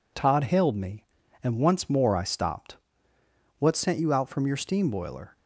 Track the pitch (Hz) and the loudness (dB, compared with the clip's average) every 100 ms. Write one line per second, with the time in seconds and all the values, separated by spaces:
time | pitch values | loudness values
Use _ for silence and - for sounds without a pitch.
0 | _ - 139 143 135 185 170 104 92 107 | _ -2 2 2 2 2 2 0 -6 -10
1 | _ _ _ _ 127 117 151 185 - 139 | _ _ _ _ -4 2 2 2 0 2
2 | 120 92 87 - 85 - - - _ _ | 4 2 -2 -4 -4 -4 -14 -20 _ _
3 | _ _ _ _ _ _ 151 156 - 160 | _ _ _ _ _ _ 0 2 -2 0
4 | 160 135 131 - 139 139 - 196 180 98 | 0 0 -2 -2 -2 -4 -4 -2 0 -2
5 | 80 65 - _ | -6 -10 -14 _